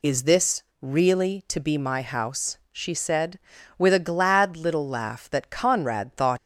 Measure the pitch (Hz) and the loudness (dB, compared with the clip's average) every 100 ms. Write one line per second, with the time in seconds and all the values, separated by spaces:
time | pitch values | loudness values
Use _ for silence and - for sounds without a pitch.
0 | 147 127 135 180 - - _ _ 131 147 | 0 0 4 4 4 -4 _ _ -4 2
1 | 180 185 185 196 _ 170 147 151 135 131 | 4 4 0 -4 _ -6 -2 -2 -2 -4
2 | 127 120 113 139 - - _ - - 160 | -4 -6 -6 -6 -8 -10 _ -12 -8 -6
3 | - 160 165 - _ - - - 185 190 | -2 -2 -2 -8 _ -20 -20 2 4 4
4 | 170 170 185 196 202 165 170 160 139 123 | 2 0 4 4 2 0 -2 -2 -2 -4
5 | 110 120 - 139 - - 240 240 135 107 | -6 -8 -4 -4 -4 -2 0 2 0 -4
6 | 113 - 131 123 | -6 0 0 0